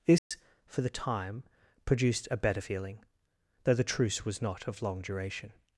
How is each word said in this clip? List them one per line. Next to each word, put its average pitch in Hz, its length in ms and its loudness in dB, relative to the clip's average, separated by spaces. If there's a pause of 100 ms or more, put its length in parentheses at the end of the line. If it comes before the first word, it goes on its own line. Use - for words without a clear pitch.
This, - 320 6 (280)
for - 160 -4
the 127 80 0
time, 107 540 -4 (420)
produced 123 460 2
a 123 60 -2
better 101 240 0
feeling, 98 460 -8 (600)
though 127 100 6
the 120 100 2
truce - 400 0
was 104 180 -4
not 98 240 -6
of - 160 -8
long 95 180 -4
duration. 98 520 -8 (240)